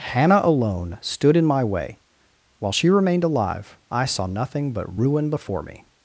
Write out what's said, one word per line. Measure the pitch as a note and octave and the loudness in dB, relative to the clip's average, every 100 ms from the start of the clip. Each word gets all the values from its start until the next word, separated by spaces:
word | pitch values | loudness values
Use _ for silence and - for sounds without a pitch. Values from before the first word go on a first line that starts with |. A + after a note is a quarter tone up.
Hannah | - B2 D#3 G3+ | -4 2 4 4
alone | - D3 A2+ F2+ F2 - | 4 2 0 -2 -6 -8
stood | - - C#3 E3 | -10 2 4 4
in | |
my | D#3+ C#3 | 4 2
way. | A#2 F#2 C#2+ - _ _ _ _ _ _ | 0 -2 -6 -12 _ _ _ _ _ _
While | G#2 | -4
she | - E3 | 0 2
remained | G3 F#3+ F3 | 4 2 2
alive | E3+ C#3 F#2+ F2+ G2+ - _ | 0 0 -2 -4 -12 -20 _
I | A#2+ | -4
saw | C3 - F#2 | -2 -2 -4
nothing | G2 B2+ D3 C#3+ | -4 -4 -4 -4
but | A2 - F#2 | -6 -6 0
ruin | C3 D3+ D3+ | 0 2 0
before | D3 - F#2 | -4 -4 -6
me. | - - _ _ | -8 -16 _ _